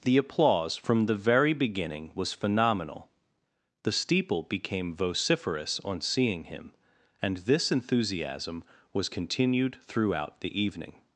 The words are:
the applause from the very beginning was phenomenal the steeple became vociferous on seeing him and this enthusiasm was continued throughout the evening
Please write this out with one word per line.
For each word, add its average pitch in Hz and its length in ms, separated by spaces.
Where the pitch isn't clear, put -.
the 131 140
applause 120 580
from 113 300
the 107 100
very 123 380
beginning 90 600
was 92 160
phenomenal 104 760
the 110 80
steeple 160 520
became 90 520
vociferous 90 880
on 95 180
seeing 101 460
him - 280
and 98 160
this 117 340
enthusiasm 85 920
was 95 160
continued 127 720
throughout 92 600
the 98 180
evening 90 420